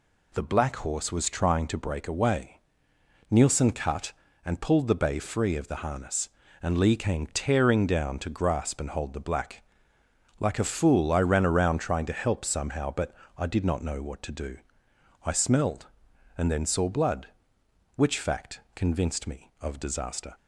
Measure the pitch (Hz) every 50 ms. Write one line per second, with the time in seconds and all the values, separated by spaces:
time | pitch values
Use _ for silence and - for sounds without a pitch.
0 | _ _ _ _ _ _ _ - 73 73 92 107 123 131 - - - 80 76 78
1 | - - 87 85 - - - - 95 90 85 82 80 78 - 80 - 76 73 71
2 | - - 80 85 110 120 104 71 65 - - _ _ _ _ _ _ _ _ _
3 | _ _ _ _ _ _ 104 113 131 135 - - 131 117 - - - 85 76 -
4 | - - - _ _ _ _ _ _ 87 87 - - - 156 156 139 113 104 85
5 | 85 73 71 73 - - - 113 113 101 82 73 69 - 76 73 - 78 73 67
6 | 64 - - - - - _ _ _ _ - _ - 85 87 87 95 107 117 110
7 | - 107 90 80 76 - - - - - 139 135 127 123 117 110 101 90 90 80
8 | 76 67 67 67 - 82 76 - 87 90 82 71 - - - - 76 71 - 80
9 | 76 69 67 71 69 - 82 71 - - - - _ _ _ _ _ _ _ _
10 | _ _ _ _ _ _ _ _ 107 107 - - 101 - - - 165 160 139 92
11 | 78 76 82 92 95 87 95 95 95 87 82 87 90 85 82 82 - - 87 82
12 | 78 76 80 - - 120 104 - - - - 78 71 73 - 78 71 69 71 -
13 | 85 - - - - - _ - 87 85 - 107 92 92 80 - - 78 73 69
14 | 69 71 65 - - - 73 - 71 67 64 - _ _ _ _ _ _ _ _
15 | _ _ _ _ - 82 - - - - 123 143 151 98 73 - - - _ _
16 | _ _ _ _ _ - - - 85 85 80 76 80 - - - 92 92 98 139
17 | 160 131 82 65 - - _ _ _ _ _ _ _ _ _ _ _ _ _ -
18 | 143 143 - - - - 69 - - - - - _ _ _ - 92 90 85 90
19 | 92 82 - - - - 69 67 - _ _ _ - 76 71 67 73 69 67 73
20 | 64 62 - - - - - _ _